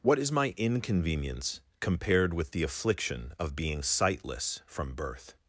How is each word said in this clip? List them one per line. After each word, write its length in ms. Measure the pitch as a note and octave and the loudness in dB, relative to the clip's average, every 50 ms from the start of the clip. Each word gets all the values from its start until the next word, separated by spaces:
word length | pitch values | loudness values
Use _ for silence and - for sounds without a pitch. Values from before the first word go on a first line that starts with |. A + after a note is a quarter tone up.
| - | 8
What 140 | A#2+ D3 | 6 6
is 140 | C3+ C#3+ C#3+ | 6 4 2
my 240 | D3+ C#3+ C#3 B2+ - | 2 2 2 2 0
inconvenience 1040 | - A2 A2+ A#2+ B2 A2 - G#2+ F2+ D#2+ E2 D#2+ D2 C#2+ C2+ B1 A#1+ - - - - _ _ _ _ | 0 2 2 2 0 0 2 2 2 4 2 0 0 -2 -4 -4 -4 -6 -6 -8 -8 _ _ _ _
compared 540 | - G#2+ F2+ E2+ - - F#2+ F#2 F#2 F2+ E2+ | 0 0 0 0 2 4 4 4 4 4 2
with 200 | E2+ D#2+ - - | -2 -4 -2 -2
the 100 | F2 D#2 | -2 -2
affliction 720 | C#2+ - - - A2+ G#2+ - - - - A#1 A#1 B1+ - | -2 -2 -2 0 0 0 2 0 -4 -4 -6 -8 -12 -6
of 160 | - E2+ D2 C#2 | -6 -6 -4 -4
being 280 | D2 D#2+ D#2 D2+ D2 | -4 -4 -2 -2 -2
sightless 800 | C#2+ - - - G2+ F#2+ F#2+ - - - A#1+ - - - - - _ | -2 -2 0 2 2 2 2 -2 -6 -10 -8 -6 -6 -6 -8 -8 _
from 280 | - - - D2+ C2+ C2 | -10 -8 -6 -6 -6 -6
birth 400 | D#2+ D#2 C2+ B1+ - - - - _ _ | -6 -6 -8 -8 -12 -16 -20 -20 _ _